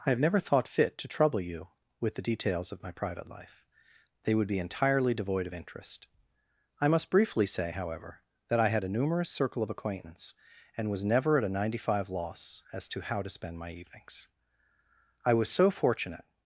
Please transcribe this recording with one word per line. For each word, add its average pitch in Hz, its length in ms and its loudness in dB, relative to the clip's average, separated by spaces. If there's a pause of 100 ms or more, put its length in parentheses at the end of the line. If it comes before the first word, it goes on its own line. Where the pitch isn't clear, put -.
I - 60 2
have 120 100 4
never 170 200 4
thought 135 280 2
fit - 300 2
to - 100 -10
trouble 143 320 2
you 85 280 -6 (320)
with 113 160 0
the 101 80 -4
details 92 480 0
of 95 100 -10
my 92 100 -8
private 87 380 -6
life; - 380 -18 (560)
they 110 100 2
would 110 140 2
be 101 100 0
entirely 127 560 2
devoid 95 320 -2
of 87 80 -8
interest. - 540 -12 (720)
I 147 80 2
must 160 240 4
briefly 110 340 4
say, 87 240 -2
however, 85 540 -8 (240)
that 120 120 2
I 113 100 4
had 104 140 2
a 92 60 -2
numerous 156 400 0
circle 127 320 0
of 107 80 0
acquaintance, 92 640 -6 (420)
and 107 140 -2
was 101 160 0
never 131 320 4
at 123 60 2
a 98 60 0
ninety 107 360 -2
five 101 240 0
loss 87 540 -6 (100)
as - 160 -4
to - 120 -6
how 113 200 -2
to 95 80 -6
spend 85 300 -6
my 85 120 -8
evenings. - 560 -10 (960)
I 120 120 6
was 113 160 2
so 190 180 6
fortunate 117 560 -2 (200)